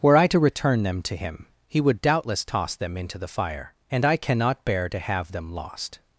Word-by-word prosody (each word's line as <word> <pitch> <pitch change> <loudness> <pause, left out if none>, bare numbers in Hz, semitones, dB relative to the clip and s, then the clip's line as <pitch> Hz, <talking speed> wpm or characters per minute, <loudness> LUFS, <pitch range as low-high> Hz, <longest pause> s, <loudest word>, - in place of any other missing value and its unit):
Were 145 0 +9
I 170 +3 +8
to 180 0 +4
return 140 -6 +3
them 90 -2 -2
to - - -3
him, - - -9 0.2
he 155 - 0
would 135 -9 +3
doubtless 145 - +2
toss - - -3
them 90 +1 -6
into 90 -1 -8
the - - -8
fire, - - -6 0.2
and 130 0 0
I 150 +3 +6
cannot 125 -4 0
bear 90 -2 0
to 100 - -5
have 90 -2 -4
them 85 -1 -8
lost. 85 -2 -9
115 Hz, 225 wpm, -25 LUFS, 90-145 Hz, 0.2 s, Were